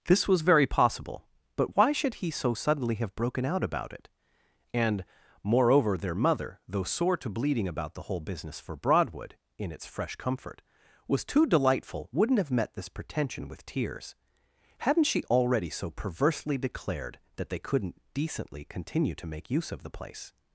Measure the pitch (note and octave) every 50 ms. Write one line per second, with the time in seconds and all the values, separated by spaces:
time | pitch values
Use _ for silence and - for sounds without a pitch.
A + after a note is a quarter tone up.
0 | _ - F3+ G3+ - - F#3+ F3 D3+ F3 E3+ D3+ C#3+ - - - B2+ A#2 - -
1 | - - - - _ _ _ _ _ _ _ - C3+ - - F#3+ A3 C#4 D4 -
2 | - C4 - - - E3 - - - B2 A#2 - - D3 D#3 D3 B2+ A#2 A2+ G2+
3 | A2+ G2 _ - A#2 B2 - C3 B2 C3+ F3 F#3+ B2 F2 - C2 G#1+ - - -
4 | _ - _ _ _ _ _ _ _ _ _ _ _ _ - A#2+ A#2 A2 G#2+ G2
5 | F#2 _ _ _ _ _ _ _ - G2+ A2+ B2+ B2 A#2 C3 C#3+ A#2 G#2+ G2 F2
6 | G2 F#2 E2 F#2 B2 E3 D#3 F2+ D#2+ - F#2 _ _ - F#2+ G2 F#2 - - -
7 | E3+ F3+ F3+ - - - F#2+ A2 B2+ D3 C#3 A#2+ G2 F2+ D#2+ E2 D#2 D#2 _ D#2+
8 | E2 - G2 F2 D#2+ - F#2 E2 - D#2 D2 - - - D#2+ D2 - B2 D3+ E3+
9 | E3 A2+ E2 C#2 A1 - - _ _ _ _ - G#2 F2 D#2+ - - - - -
10 | F2+ E2 - - - B2+ C3+ C3 - - - - _ _ _ _ _ _ _ _
11 | _ - C#3+ B2+ - - - D4 D#4+ B3+ F#3 D3 C3+ C3 C3+ G#2 - - - D#2
12 | D2+ - - D3 G#3+ A3+ C4+ A3 F3 C#3 B2+ A#2+ A2 - _ - - - _ -
13 | - - - D3+ D3 C3 - - C#3+ - - - - - - C3+ A#2+ D#2 - -
14 | - - - _ _ _ _ _ _ _ _ _ _ _ _ _ - A#3+ D4+ E4+
15 | D4+ - - F3+ - - A#2 B2+ B2 B2 B2 A2 F2 D#2+ - - - E2+ - -
16 | - G2+ E2 - C3+ D#3 D3+ - - D3+ C#3+ C3 B2 B2+ - - - - F2+ D2
17 | B1+ A#1+ - - _ _ _ - F#2+ _ F2+ E2+ - - - C3 G#2 F2+ - _
18 | _ _ _ C3+ D#3 D#3+ - - - - - D2 - _ - G2 E2+ - - D#3
19 | E3 G2+ D#2 - - E2 D#2 D#2 - - B2 D#3+ E3 - - C#2+ - - - -
20 | - G1+ - - - - _ _ _ _